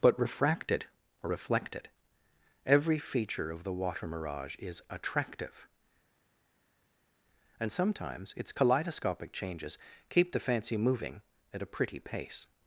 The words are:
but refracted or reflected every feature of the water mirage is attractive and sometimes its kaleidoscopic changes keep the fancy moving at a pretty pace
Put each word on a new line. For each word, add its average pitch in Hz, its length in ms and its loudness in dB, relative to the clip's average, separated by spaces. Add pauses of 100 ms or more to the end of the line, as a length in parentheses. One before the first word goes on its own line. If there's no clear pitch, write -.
but 127 180 8
refracted 127 640 2 (360)
or 85 80 -4
reflected - 600 -2 (760)
every 151 340 4
feature 104 520 -2
of 82 140 -8
the 95 80 -2
water 90 340 -2
mirage 76 500 -6
is 87 320 -6
attractive - 760 -6 (1900)
and 113 100 0
sometimes 95 680 -2
its - 160 -4
kaleidoscopic 127 800 2
changes 82 480 -6 (300)
keep 175 220 4
the - 80 2
fancy 117 380 0
moving 104 440 0 (300)
at 98 100 -6
a 98 100 -8
pretty 104 260 -2
pace - 500 -8 (180)